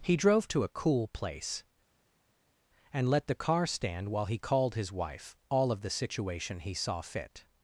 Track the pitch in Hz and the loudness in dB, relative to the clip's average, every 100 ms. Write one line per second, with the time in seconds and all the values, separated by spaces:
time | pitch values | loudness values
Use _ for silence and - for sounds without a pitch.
0 | - 175 202 214 - 151 139 - 160 131 | 4 6 6 6 4 0 0 0 2 2
1 | 110 - 92 71 - - _ _ _ _ | 0 -4 -6 -6 -8 -10 _ _ _ _
2 | _ _ _ _ _ _ _ _ _ 139 | _ _ _ _ _ _ _ _ _ 0
3 | 127 143 - 135 - 165 175 - 104 87 | 4 2 2 -2 2 2 2 -2 -4 -4
4 | 101 104 104 113 - 135 131 110 92 95 | -2 -2 -2 -2 2 2 2 0 -4 -2
5 | 82 - - - _ 131 131 104 101 - | -4 -6 -16 -20 _ 2 2 0 -2 -4
6 | 123 - 95 85 - 90 98 90 - 87 | -4 -4 -4 -4 -6 -6 -6 -4 -4 -4
7 | - 101 64 - _ _ | -6 -8 -8 -16 _ _